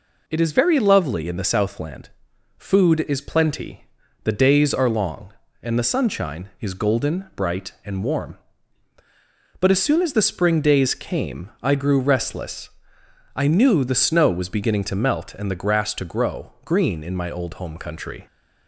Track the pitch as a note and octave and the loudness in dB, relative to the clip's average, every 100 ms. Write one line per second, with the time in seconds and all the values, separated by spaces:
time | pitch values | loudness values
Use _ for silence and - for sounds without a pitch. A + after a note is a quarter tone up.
0 | _ _ _ D#3+ E3 B3 F4 D4+ G3+ G3 | _ _ _ -2 2 4 4 4 6 4
1 | E3 F#2+ D#2+ F2 - A2+ G2 - D#2+ C2+ | 4 -2 -2 -4 0 0 0 -2 -10 -10
2 | - - _ _ _ _ - G3+ F3+ D#3 | -18 -20 _ _ _ _ 0 4 4 2
3 | - C#3 - D#3+ D#3+ - A2+ - _ _ | 0 -4 -2 0 0 -2 -10 -14 _ _
4 | _ _ - G2+ C3 D3 D3 - B2+ A2 | _ _ -4 2 4 4 2 2 0 0
5 | F#2 D2 - - _ _ A#2+ A#2 A#2+ C4 | -2 -4 -14 -20 _ _ -2 -2 0 0
6 | A#3+ - D#2+ D#2 G2+ _ G#2 F#2 G#2 A#2 | 0 -2 -6 -6 -12 _ -8 -2 0 2
7 | C#3+ F3 F#3+ - F2+ F#2 - _ G#2+ F#2+ | 0 -2 -6 -4 -2 -2 -6 _ -6 -4
8 | A2 D3 D2+ - _ _ _ _ _ _ | -2 -4 -6 -14 _ _ _ _ _ _
9 | _ _ _ _ _ _ F#3 F#3+ - D#4+ | _ _ _ _ _ _ 2 2 2 2
10 | F4 A#3 - - F3 E3 D3 C#3+ C3 - | 2 0 -2 0 0 2 4 4 2 -2
11 | - E3+ E2 B1+ F#2+ _ C3+ C#3+ C#3 C#3 | -6 -4 -4 -8 -12 _ -2 0 2 2
12 | C3 B2+ - - - - - - _ _ | 2 0 0 -8 -10 -12 -16 -20 _ _
13 | _ _ _ - C#3+ E3+ C4 F3 B2+ B2 | _ _ _ -2 0 4 4 4 2 0
14 | - E3+ C#3+ F2 F#2 G#2+ A2 G#2 F#2+ G2 | 2 4 4 2 -2 -2 0 0 -2 -2
15 | C3 E2+ - - G2+ F#2 G2+ G#2+ G#2 - | 0 -2 -6 -8 -6 -2 0 0 -2 -6
16 | F2+ A2 A#2 C2+ - _ - F#3 D3+ D#2+ | -6 -2 -2 -4 -12 _ -2 0 0 -2
17 | D#2+ F#2 F2+ E2 F2 - F2 D#2 - D#2+ | -4 -4 -4 -4 -6 -8 -10 -8 -10 -10
18 | - - - _ _ _ | -10 -12 -16 _ _ _